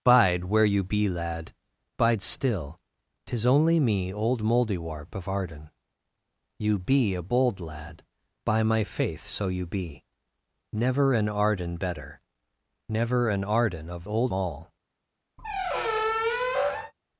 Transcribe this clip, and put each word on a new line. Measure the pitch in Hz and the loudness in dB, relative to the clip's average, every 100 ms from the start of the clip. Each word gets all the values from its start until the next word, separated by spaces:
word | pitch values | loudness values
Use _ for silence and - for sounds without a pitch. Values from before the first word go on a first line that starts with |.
"Bide | - 123 95 90 | 6 6 6 2
where | 90 107 | 0 2
you | 107 101 | 4 2
be, | 92 104 101 | 0 0 0
lad, | 85 85 82 82 _ _ _ _ | 0 -2 -4 -8 _ _ _ _
bide | - 120 113 | 0 0 2
still; | - - 135 98 71 - _ _ _ _ - | -2 0 0 0 -4 -12 _ _ _ _ -6
'tis | 120 | 0
only | 117 143 160 165 | 4 4 6 4
me | 127 98 90 | 4 2 0
old | 101 110 123 | -2 0 0
Mouldiwarp | 107 120 110 92 82 76 73 | 2 2 2 -2 -4 -8 -8
of | 98 92 | -8 -4
Arden. | 98 90 76 76 _ _ _ _ _ _ _ _ _ | -2 -4 -8 -14 _ _ _ _ _ _ _ _ _
You | 107 104 | 0 0
be | 90 139 110 | 2 2 2
a | 90 | -2
bold | 87 123 131 95 | 0 2 2 0
lad, | 82 78 73 73 _ _ _ _ | -8 -8 -12 -14 _ _ _ _
by | - 110 | 0 2
my | 110 113 | 2 0
faith, | 107 - 120 78 | -2 -2 -4 -4
so | - - 98 | -8 -4 -2
you | 92 87 | -2 -4
be. | 101 87 71 _ _ _ _ _ _ _ | -4 -6 -10 _ _ _ _ _ _ _
Never | 107 123 131 135 | -2 0 2 2
an | 120 107 | 2 0
Arden | 104 104 101 87 85 | 2 2 2 -2 -2
better. | 90 80 73 - _ _ _ _ _ _ - | -4 -4 -10 -16 _ _ _ _ _ _ -4
Never | 110 117 123 120 | -2 0 2 2
an | 101 | 0
Arden | 98 110 117 85 80 | 2 2 2 -2 -8
of | 87 | -8
old | 90 110 123 | -4 -2 0
all." | 95 92 80 - _ _ _ _ _ _ - - 784 740 508 466 440 440 440 453 494 508 523 571 - 880 _ _ | 0 -2 -6 -14 _ _ _ _ _ _ -18 -8 -6 -4 -2 -2 -2 -2 -2 -2 -2 -2 -2 -2 -4 -12 _ _